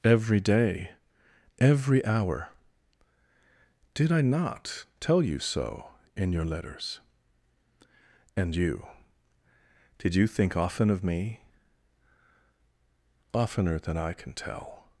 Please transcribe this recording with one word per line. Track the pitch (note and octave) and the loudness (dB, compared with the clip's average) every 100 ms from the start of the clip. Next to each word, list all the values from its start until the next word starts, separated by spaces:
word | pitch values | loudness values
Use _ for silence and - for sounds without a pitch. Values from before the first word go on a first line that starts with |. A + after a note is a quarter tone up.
"Every | A2+ A#2 A2 G#2 | 6 4 4 2
day, | G2 G#2+ A2+ F2 - - _ _ _ _ _ _ | 4 4 2 -2 -10 -16 _ _ _ _ _ _
every | C3 C#3+ C3+ C3 | 4 4 4 2
hour. | G#2+ A2+ F#2+ B1+ - - _ _ _ _ _ _ _ _ _ _ _ _ _ | 2 0 0 -4 -8 -16 _ _ _ _ _ _ _ _ _ _ _ _ _
Did | - D#3 | -2 2
I | E3 | 4
not | C3 D3 E3+ - - - - _ | 2 2 -2 -6 -12 -14 -16 _
tell | - F3 | 2 2
you | C3 C#2 | 2 -2
so | - - A#1 - - - _ | -4 -4 -6 -8 -16 -20 _
in | - F#2 | -4 -2
your | E2+ | 0
letters? | D#2+ D#2+ - - - - _ _ _ _ _ _ _ _ _ _ _ _ _ | -2 -6 -8 -12 -14 -14 _ _ _ _ _ _ _ _ _ _ _ _ _
And | - F2+ | -4 -2
you? | E2 E2+ B1 - - _ _ _ _ _ _ _ _ _ _ | 0 0 -2 -10 -20 _ _ _ _ _ _ _ _ _ _
did | F2+ | 0
you | F2+ | 2
think | A2 - F#2+ F2 | 2 2 0 0
often | F2+ - G#2+ | -4 0 0
of | G2 | 0
me?" | F#2 E2+ G#2 A2+ _ _ _ _ _ _ _ _ _ _ _ _ _ _ _ _ _ _ _ | -2 -2 -4 -10 _ _ _ _ _ _ _ _ _ _ _ _ _ _ _ _ _ _ _
"Oftener | A2+ A2+ - F2+ D#2+ | -4 -2 0 0 -2
than | - E2 | -4 -4
I | D#2+ | -6
can | E2+ C2 | -8 -12
tell." | - - - - - _ _ | -12 -12 -12 -14 -18 _ _